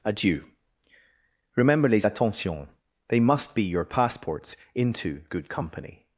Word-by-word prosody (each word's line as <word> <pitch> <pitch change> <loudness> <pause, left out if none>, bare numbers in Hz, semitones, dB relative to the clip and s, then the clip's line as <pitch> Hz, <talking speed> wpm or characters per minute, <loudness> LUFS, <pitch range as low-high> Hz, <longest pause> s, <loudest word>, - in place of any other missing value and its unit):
Adieu. 105 -5 0 1.1
Remember 145 +4 +4
les 110 -4 +4
attentions: 105 - -1 0.4
they 115 - +2
must 145 +4 +4
be 110 - +1
your 90 -2 -3
passports 120 -3 +1 0.2
into 115 -12 -2
good - - -8
company. - - -10
115 Hz, 115 wpm, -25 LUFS, 100-125 Hz, 1.1 s, Remember